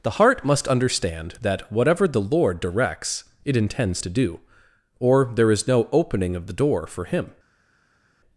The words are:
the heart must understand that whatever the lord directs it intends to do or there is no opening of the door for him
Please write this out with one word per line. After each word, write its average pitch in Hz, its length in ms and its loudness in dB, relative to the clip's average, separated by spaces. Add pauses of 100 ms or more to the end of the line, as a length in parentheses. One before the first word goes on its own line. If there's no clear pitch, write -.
the 117 80 -2
heart 240 320 4
must 139 240 0
understand 95 720 -2
that 95 300 -4
whatever 147 360 2
the 123 140 0
lord 104 380 0
directs 92 680 -4 (180)
it 135 140 0
intends 104 440 -2
to - 80 -8
do 87 320 -2 (580)
or 131 260 4
there 113 260 2
is 104 160 2
no 123 260 2
opening 95 420 0
of 87 120 -8
the 92 80 -12
door 101 340 0
for - 180 -10
him 160 280 -6 (1040)